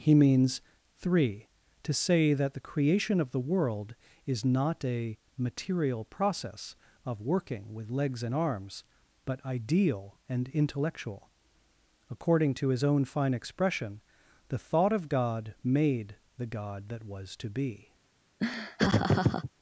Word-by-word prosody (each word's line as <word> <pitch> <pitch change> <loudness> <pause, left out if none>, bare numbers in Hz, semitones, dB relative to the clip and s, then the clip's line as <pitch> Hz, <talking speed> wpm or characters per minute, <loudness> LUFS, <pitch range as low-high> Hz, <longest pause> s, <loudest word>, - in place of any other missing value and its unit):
He 155 -1 +7
means 130 -3 +7 0.4
(three) 135 - +1 0.3
to 150 - -1
say 160 0 +5
that 140 -1 0
the 135 - -11
creation 180 +6 +3
of 145 - -2
the 130 - -2
world 125 - -1 0.3
is 130 -6 -2
not 135 +6 +1
a 115 -4 -3 0.2
material 125 - -2
process 195 - -3 0.3
of 120 -4 -6
working 125 - -3
with 110 0 -10
legs 130 -2 -2
and 120 +1 -3
arms, 130 -11 -2 0.4
but 130 +1 -5
ideal 125 - 0
and 125 0 -3
intellectual; 145 -6 -2 0.8
according 160 -5 +2
to 135 +1 -1
his 130 0 +1
own 145 -1 +4
fine 135 0 0
expression, 120 - -2 0.5
'the - - -3
thought 175 +6 +3
of 210 -8 0
God 115 -6 -1
made 125 -5 +2 0.2
the 120 - -5
God 105 -3 -9
that 115 -1 -9
was 95 -3 -12
to 115 - -8
be. 120 -3 -5
130 Hz, 130 wpm, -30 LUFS, 115-150 Hz, 0.8 s, He